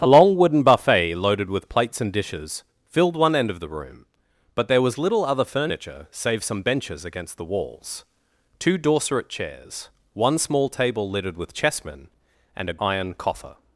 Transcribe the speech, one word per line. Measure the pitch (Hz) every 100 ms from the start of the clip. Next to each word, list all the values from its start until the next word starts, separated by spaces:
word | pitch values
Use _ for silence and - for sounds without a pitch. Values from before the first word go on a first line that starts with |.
A | 135
long | 143 196
wooden | 190 175 151
buffet | 135 120 - 104 85
loaded | 85 101 101 95
with | 95 -
plates | - 120 -
and | 110
dishes | 101 95 85 76 - _ _ _
filled | 156 175
one | 165 160
end | 156 113
of | 87
the | 78
room, | 78 67 62 _ _ _ _ _
but | - 117
there | 127
was | 127 127
little | 175 226
other | 143 135
furniture | 120 143 151 85 - 69 -
save | - 120 113
some | - 104
benches | 107 135 - 78
against | 85 90 82 -
the |
walls, | 85 98 65 58 - - _ _ _ _ _ _
two | 170 185
dorseret | 151 151 - 131 -
chairs, | - 85 65 64 - - _ _
one | 101 120 156
small | - 147 139
table | - 123 113 98
littered | 98 92 82
with | 82
chessmen, | - 151 - - 71 71 _ _ _ _ -
and | 90
a | 82
iron | 101 95 95
coffer. | 87 - - - - _